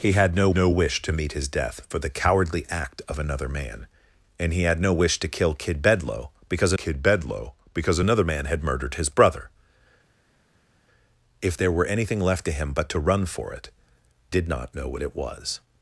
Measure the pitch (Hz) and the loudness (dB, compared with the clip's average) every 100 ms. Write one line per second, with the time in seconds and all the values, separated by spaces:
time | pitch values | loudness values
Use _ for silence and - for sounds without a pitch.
0 | 107 98 95 87 98 92 90 87 78 - | 4 4 4 4 4 4 4 4 2 -2
1 | - 85 76 - 69 73 65 - - 80 | -4 -4 -4 -4 -4 -4 -4 -8 -8 -6
2 | 78 - 90 95 90 87 - 85 65 - | -6 -2 2 2 2 -2 -6 -8 -8 -10
3 | - 71 76 69 65 71 64 53 - _ | -10 -6 -4 -4 -4 -6 -8 -12 -18 _
4 | _ _ _ - 85 87 85 85 95 85 | _ _ _ -4 -2 2 2 2 2 4
5 | 87 - - - 85 78 - 76 104 110 | 2 2 -4 0 0 0 -4 2 2 2
6 | 69 53 - _ _ 92 95 92 - 71 | 0 -8 -12 _ _ 0 2 2 -2 0
7 | 82 101 78 - 58 - _ - 85 82 | 2 2 0 -8 -10 -18 _ -4 0 2
8 | 92 113 82 76 69 76 76 65 - - | 4 4 2 0 -2 -2 -2 -4 -4 -4
9 | - - 104 - - _ _ _ _ _ | -2 6 6 6 -14 _ _ _ _ _
10 | _ _ _ _ _ _ _ _ _ _ | _ _ _ _ _ _ _ _ _ _
11 | _ _ _ _ 95 82 92 85 87 104 | _ _ _ _ -4 2 2 2 0 0
12 | 110 107 92 92 - 73 73 71 76 85 | -2 0 2 0 -2 -4 -4 -4 -2 0
13 | 76 98 90 - 52 - - _ _ _ | 2 0 -2 -6 -10 -12 -16 _ _ _
14 | _ _ _ 90 82 65 62 71 65 65 | _ _ _ -2 0 -4 -6 -8 -8 -6
15 | 71 - 64 - - - _ _ | -8 -6 -8 -8 -10 -10 _ _